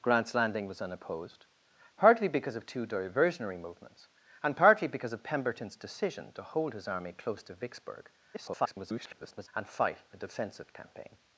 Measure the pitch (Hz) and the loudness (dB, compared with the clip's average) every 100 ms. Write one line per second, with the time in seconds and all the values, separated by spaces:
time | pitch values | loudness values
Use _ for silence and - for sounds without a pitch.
0 | 123 120 113 120 113 104 101 92 95 90 | 6 4 4 2 2 0 -6 -6 -8 -8
1 | - 85 87 - - _ _ _ - - | -6 -6 -8 -14 -20 _ _ _ -20 8
2 | 202 233 196 147 135 113 - 127 110 104 | 8 8 4 0 0 -6 -6 -6 -2 -2
3 | 95 104 170 151 107 90 87 87 - - | 0 4 4 2 -6 -6 -10 -12 -20 -20
4 | - _ _ - 151 135 185 214 160 135 | -20 _ _ -4 -4 8 8 8 2 -4
5 | 120 113 - 147 123 110 104 - 104 - | -6 -6 -2 -2 0 -4 -10 -10 -12 -4
6 | 196 143 58 - 98 156 156 110 98 92 | -4 -4 -12 -14 -4 -2 -2 -4 -6 -4
7 | 87 87 - 101 - - 123 - - - | -6 -6 -6 -6 -10 -10 -10 -10 -14 -14
8 | - _ _ - - 95 104 - 95 113 | -18 _ _ -14 -10 -2 -2 -2 -6 -6
9 | - - - - - 110 104 - 107 - | -8 -16 -14 -14 -8 -8 -8 0 0 0
10 | - 95 98 - 104 - - - - - | -16 -12 -10 -6 -6 -8 -16 -16 -18 -16
11 | - - _ | -18 -20 _